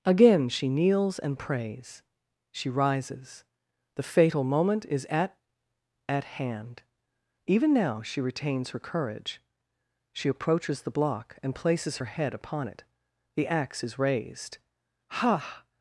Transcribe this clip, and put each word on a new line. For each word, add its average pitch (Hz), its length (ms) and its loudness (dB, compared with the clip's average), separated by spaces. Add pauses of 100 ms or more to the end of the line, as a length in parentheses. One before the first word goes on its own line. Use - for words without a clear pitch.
Again 185 460 8
she - 180 -2
kneels 185 520 2
and 139 180 -4
prays. 120 640 -8 (500)
She - 180 -6
rises. 131 760 -2 (520)
The 135 80 -6
fatal 160 400 4
moment 175 420 2
is 139 260 -4
at 165 260 -2 (720)
at 139 140 -2
hand. 120 580 -8 (640)
Even 233 260 4
now 156 300 2
she - 200 -6
retains 131 500 -2
her 123 80 -8
courage - 640 -6 (720)
she - 140 -2
approaches 160 540 0
the 131 100 -6
block, 139 500 -4
and 135 140 -4
places 165 440 0
her 127 80 -6
head 131 280 -4
upon 143 340 -6
it. - 200 -12 (500)
The 151 100 0
axe 156 380 -4
is 117 160 -8
raised - 600 -2 (500)
ha!" - 560 -2 (160)